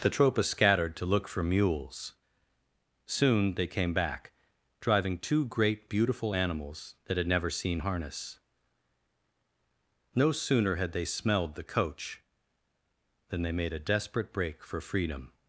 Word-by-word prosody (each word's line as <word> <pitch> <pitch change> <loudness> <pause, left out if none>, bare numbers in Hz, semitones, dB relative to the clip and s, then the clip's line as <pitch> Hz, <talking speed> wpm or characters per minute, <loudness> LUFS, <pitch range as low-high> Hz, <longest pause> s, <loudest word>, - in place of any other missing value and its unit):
The - - +4
Tropa 130 -6 +4
scattered 95 -5 +4
to 90 - -5
look 95 +2 +1
for 90 - -3
mules. 85 -6 0 0.9
Soon 110 -8 +3
they 90 0 -1
came 90 -3 -1
back, - - -2 0.5
driving 95 -5 +2
two 150 +9 +1
great 110 -3 0
beautiful 115 0 0
animals 80 -6 -3
that 95 - -2
had 90 - +1
never 90 -1 +2
seen 85 -3 -2
harness. 85 -5 -5 1.7
No 145 +5 +4
sooner 120 - +2
had 90 0 -2
they 85 0 -3
smelled 90 -7 0
the - - -9
coach - - -3 1.1
than 85 -1 -3
they 85 0 -2
made 85 -1 -2
a 80 - -5
desperate 105 +6 -1
break 85 -7 -4
for - - -6
freedom. 75 -10 -4
95 Hz, 140 wpm, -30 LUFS, 85-105 Hz, 1.7 s, The